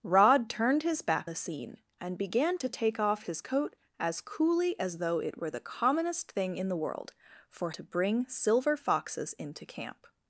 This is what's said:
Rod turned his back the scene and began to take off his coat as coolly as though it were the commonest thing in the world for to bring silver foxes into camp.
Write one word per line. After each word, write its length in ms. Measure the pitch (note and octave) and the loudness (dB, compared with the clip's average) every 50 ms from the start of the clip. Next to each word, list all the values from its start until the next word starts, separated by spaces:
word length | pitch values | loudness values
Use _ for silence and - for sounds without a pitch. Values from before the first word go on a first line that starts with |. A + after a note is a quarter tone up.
| - | -2
Rod 460 | F3+ F3 F#3+ G3+ A3+ C4+ C#4 A#3 A3 | 4 6 8 10 10 8 6 4 -2
turned 340 | - - A3+ B3 C#4 D4+ D4+ | -2 0 2 4 4 2 2
his 180 | E4+ D#4+ - | 0 -2 0
back 280 | - - D#3+ - - | 0 0 0 0 0
the 100 | - E3 | -6 -10
scene 420 | - - - D#3+ C#3 B2 - - - _ _ _ _ | -8 -6 -6 -6 -6 -8 -10 -12 -18 _ _ _ _
and 180 | F3 F3+ F#3 F3+ | -8 -6 -4 -4
began 400 | G3 F3+ G3+ A#3 C#4+ E4+ F#4 F4 | -4 0 2 2 2 2 0 -2
to 100 | - B3 | -4 -6
take 320 | - - A3+ A3 A3 - | -4 0 0 0 0 2
off 240 | G#3 G#3 G#3+ G#3 - | 0 0 0 0 -2
his 160 | - E3 - | -8 -8 -8
coat 360 | - - C4+ C#4 D4 - - _ _ _ _ _ | -6 -2 0 0 0 -2 -6 _ _ _ _ _
as 220 | - - E3 - | -4 -4 -4 -4
coolly 580 | _ - - - D#4 E4 E4+ E4+ F4 F4+ - - | _ -12 -2 0 2 2 2 2 2 0 0 -2
as 200 | F#3 F#3 E3+ E3 | -4 -4 -2 -2
though 220 | F3 E3 E3+ E3 | -2 0 0 0
it 200 | - D#3 - - | -2 -4 -6 -4
were 100 | - D#3 | -6 -6
the 100 | - A#2+ | -6 -8
commonest 720 | _ - - - A3+ B3+ C#4 E4 E4 E4+ E4 - - - | _ -12 -6 0 2 2 2 2 0 -2 -4 -6 -10 -6
thing 260 | - G3+ F#3+ F#3 F3+ | -4 -2 -2 -2 -2
in 120 | - F#3+ F#3+ | -4 -2 -2
the 80 | F3+ | -2
world 380 | E3 D#3 C#3 - - - - _ _ _ - - - - _ | -2 -2 -4 -4 -6 -10 -12 _ _ _ -20 -20 -20 -20 _
for 220 | - - F3+ E3 | -8 -6 -6 -6
to 100 | E3 - | -4 -8
bring 440 | F3 _ - F3 F3+ G3+ G#3+ A#3+ B3 | -14 _ -2 0 2 2 2 0 -2
silver 500 | - - - - G#3+ A3 B3+ C4 D4+ D4+ | -4 -6 -2 2 4 4 4 4 2 0
foxes 560 | C#4+ - - E3 D3+ - - - - D#3 - - | 0 2 2 2 2 0 -4 -6 -6 -6 -8 -8
into 300 | - E3 D3 D3 - D#3+ | -10 -10 -10 -10 -12 -16
camp. 420 | - - - A2+ A#2+ - _ _ - _ _ _ | -14 -12 -10 -10 -10 -12 _ _ -20 _ _ _